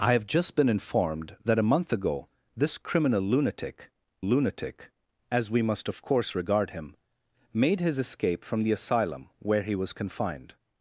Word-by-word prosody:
I 120 - +6
have 120 -3 +3
just 165 - +1
been 145 -3 +5
informed 80 -7 -1
that 115 -1 +4
a - - +3
month 160 +8 +2
ago 95 -10 -2 0.3
this 145 +2 +1
criminal 140 - +2
lunatic 125 +9 -1 0.3
lunatic, - - -1 0.4
as 120 -3 +1
we 120 +1 +3
must 110 -3 0
of - - -5
course - - 0
regard 100 +2 +1
him, 75 -5 -11 0.6
made 180 - +3
his 165 -5 +1
escape 105 -9 0
from 110 -2 -2
the 110 - +1
asylum 65 - 0
where 105 0 +1
he 105 +1 -3
was 95 -1 -2
confined. 80 -9 -6
110 Hz, 165 wpm, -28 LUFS, 95-130 Hz, 0.6 s, I